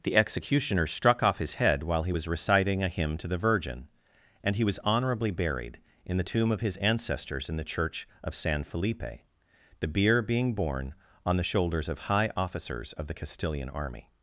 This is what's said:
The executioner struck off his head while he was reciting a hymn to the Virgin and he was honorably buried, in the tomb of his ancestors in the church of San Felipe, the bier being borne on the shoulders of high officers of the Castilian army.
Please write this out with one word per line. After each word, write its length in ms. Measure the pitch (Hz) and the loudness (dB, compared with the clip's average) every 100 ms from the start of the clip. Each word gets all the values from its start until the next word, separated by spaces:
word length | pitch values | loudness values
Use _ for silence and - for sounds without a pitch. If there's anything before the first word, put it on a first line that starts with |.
The 120 | - | 4
executioner 720 | 95 110 - - 143 - 95 80 | 4 4 -2 0 0 2 2 2
struck 340 | - - - | 4 2 4
off 160 | 104 - | 2 2
his 160 | 78 | -4
head 300 | - 120 71 | 2 2 2
while 200 | 76 82 | 0 0
he 100 | 87 | 0
was 160 | 85 80 | -2 -2
reciting 560 | 82 - 98 95 95 | -2 4 4 4 0
a 60 | 95 | 0
hymn 280 | - 78 78 | 0 -2 -2
to 100 | 87 | -4
the 100 | 87 | 0
Virgin 500 | 110 107 73 62 65 _ _ _ _ _ | 2 0 -2 -8 -12 _ _ _ _ _
and 140 | 104 | -2
he 80 | 101 | 2
was 160 | 107 95 | 2 2
honorably 460 | 104 113 131 117 113 | 0 2 0 0 0
buried, 480 | 85 82 65 60 - _ _ | 0 0 0 -6 -14 _ _
in 100 | - | -2
the 80 | 92 | 0
tomb 300 | 90 113 113 | 2 2 2
of 100 | 107 | 2
his 160 | 110 - | 0 0
ancestors 720 | 101 113 - 69 - 69 71 | 0 0 0 -4 -4 -6 -4
in 80 | 80 | -4
the 80 | |
church 420 | 76 - 80 - - - | -4 -2 -2 -4 -12 -10
of 120 | 82 | -6
San 280 | - 85 76 | -2 0 -2
Felipe, 400 | 71 85 101 113 58 55 _ _ _ _ _ - | -2 -2 -2 -2 -8 -10 _ _ _ _ _ -6
the 60 | 80 | -2
bier 340 | 95 101 120 | 4 4 4
being 320 | 107 117 127 | 2 0 0
borne 400 | 104 80 67 67 - _ _ | 0 0 -2 -6 -10 _ _
on 120 | 90 90 | 0 2
the 60 | |
shoulders 480 | 87 104 87 82 76 | 2 2 2 0 -2
of 120 | 80 | -6
high 300 | - 101 110 - | 0 0 0 -2
officers 560 | 92 - - 60 - | -4 -4 -6 -6 -6
of 120 | - 71 | -8 -8
the 80 | |
Castilian 560 | 73 76 - 82 73 65 | -6 -6 -4 -2 -2 -4
army. 400 | 73 71 57 - _ | -6 -6 -8 -16 _